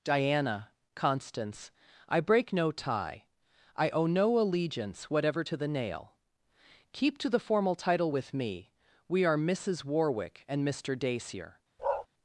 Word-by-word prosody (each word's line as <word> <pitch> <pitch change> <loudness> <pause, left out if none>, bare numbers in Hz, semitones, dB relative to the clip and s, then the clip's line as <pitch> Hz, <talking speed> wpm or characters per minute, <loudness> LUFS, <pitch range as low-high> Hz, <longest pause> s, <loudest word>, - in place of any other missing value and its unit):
'Diana!' 140 - +2 0.2
'Constance!' 135 -6 -2 0.4
'I 165 - +4
break 220 +8 +4
no 165 -4 +2
tie. - - -4 0.5
I 155 0 +3
owe 160 +1 +2
no 200 +7 +4
allegiance 170 - -1
whatever 150 +2 +2
to 165 0 -4
the 145 - -3
nail.' 125 - -4 0.8
'Keep 280 +1 +1
to 285 - -1
the 245 -1 +4
formal 205 -5 +2
title 175 -2 +2
with 140 -4 -3
me. 105 -8 -5 0.4
We 185 +2 +3
are 160 -2 +5
Missus 175 0 -1
Warwick 150 0 -1
and 140 +1 -1
Mister 140 -1 -2
Dacier. 125 -3 -5
155 Hz, 135 wpm, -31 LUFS, 135-175 Hz, 0.8 s, are